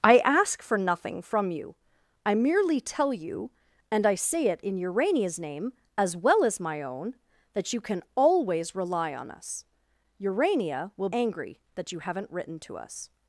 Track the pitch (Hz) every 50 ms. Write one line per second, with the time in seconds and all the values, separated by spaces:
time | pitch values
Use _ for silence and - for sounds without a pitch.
0 | - 214 240 247 - 262 277 339 415 - - - - - 226 202 190 180 175 -
1 | - - - - 180 - - 214 202 185 170 147 - - - _ _ _ _ _
2 | _ _ _ _ _ 214 208 220 240 285 339 403 403 339 311 262 - - - -
3 | 285 285 254 180 156 165 - - 98 254 _ _ _ _ _ _ _ _ 208 220
4 | 208 208 196 - - - - 330 294 208 170 - - 196 196 185 175 185 180 220
5 | 294 415 370 269 202 180 165 170 165 147 143 147 190 254 - _ _ _ _ -
6 | 202 180 165 175 170 262 392 440 349 226 - - 175 160 156 147 143 131 127 131
7 | 165 226 262 _ _ _ _ _ _ _ _ 160 - - - 233 - - 208 180
8 | - _ _ 254 269 311 370 359 277 185 175 165 165 - - 196 185 175 180 170
9 | 165 156 139 123 131 - - - - - - - - _ _ _ _ _ _ _
10 | _ _ _ _ 196 196 190 214 294 381 415 285 196 156 139 131 165 202 _ -
11 | 190 196 - 240 240 226 185 170 131 85 - _ _ _ _ 180 175 - 175 165
12 | - 190 170 190 208 - 160 180 - - 165 160 - - - - - - - -
13 | - - _ _ _